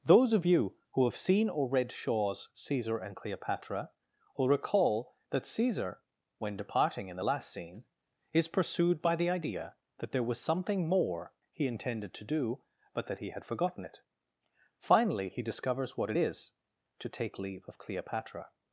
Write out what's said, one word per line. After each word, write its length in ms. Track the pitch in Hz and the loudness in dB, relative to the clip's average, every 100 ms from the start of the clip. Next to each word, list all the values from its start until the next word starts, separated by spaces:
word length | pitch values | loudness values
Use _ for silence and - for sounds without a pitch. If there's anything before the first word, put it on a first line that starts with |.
Those 300 | 135 202 254 | 10 8 8
of 120 | 214 | 4
you 300 | 175 170 101 - _ | 6 4 4 -4 _
who 120 | - | 2
have 100 | 123 | 2
seen 320 | - - 196 220 | 2 2 4 2
or 220 | 151 131 | 0 0
read 220 | 131 120 | 0 0
Shaw's 580 | - - 113 101 98 - | -4 -2 0 0 -4 -10
Caesar 420 | - - 139 110 110 | -10 -2 -2 0 -4
and 180 | 101 | -4
Cleopatra 760 | 90 104 95 - 98 - 101 156 _ _ _ _ - | -8 -8 -6 -4 -4 -4 -6 -6 _ _ _ _ -2
will 120 | 131 | 2
recall 640 | 139 - 202 143 110 - _ _ | 2 2 2 2 0 -4 _ _
that 160 | 139 | -4
Caesar, 560 | - - 247 165 95 - _ _ _ _ | -2 -2 0 0 -4 -6 _ _ _ _
when 180 | 107 101 | -6 -6
departing 500 | 101 127 156 - 95 | -2 0 0 -2 -8
in 100 | 90 | -4
the 60 | |
last 300 | 104 143 - | -2 -2 -4
scene, 320 | 98 85 92 - _ _ _ _ | -8 -10 -14 -20 _ _ _ _
is 140 | 160 - | 0 2
pursued 540 | - 170 - 175 165 | 0 0 2 2 4
by 140 | 165 | 0
the 140 | 170 175 | 0 0
idea 460 | 180 156 90 85 _ _ - | 0 -2 -4 -8 _ _ -10
that 140 | 110 | -4
there 100 | 131 | -2
was 160 | 117 117 | 0 -2
something 480 | - 170 180 202 165 | 0 0 0 -2 2
more 460 | 185 113 85 87 _ _ | 2 2 -2 -8 _ _
he 160 | - 135 | -4 -2
intended 460 | 117 131 113 101 | -2 -4 -4 -6
to 120 | - | -10
do, 360 | 104 156 117 127 _ _ _ | -4 -2 0 -4 _ _ _
but 140 | - - | -8 -6
that 120 | 98 | -6
he 120 | 98 | -6
had 140 | 101 | -8
forgotten 400 | - 113 180 - | -8 -4 -4 -4
it. 180 | 92 - _ _ _ _ _ _ _ _ | -12 -14 _ _ _ _ _ _ _ _
Finally 540 | - 180 233 110 98 | 4 6 6 0 -2
he 120 | - | -2
discovers 540 | 113 - 131 127 127 - | -4 -2 -2 -2 -4 -2
what 140 | 104 | 0
it 80 | 107 | 2
is: 380 | 123 - - _ _ _ _ _ | 0 -2 -10 _ _ _ _ _
to 100 | 117 | -10
take 300 | - 113 - | -6 -6 -4
leave 260 | 98 95 - | -8 -8 -14
of 100 | - | -16
Cleopatra. 720 | - 92 - 113 - 95 78 _ _ | -6 -6 -4 -8 -6 -12 -14 _ _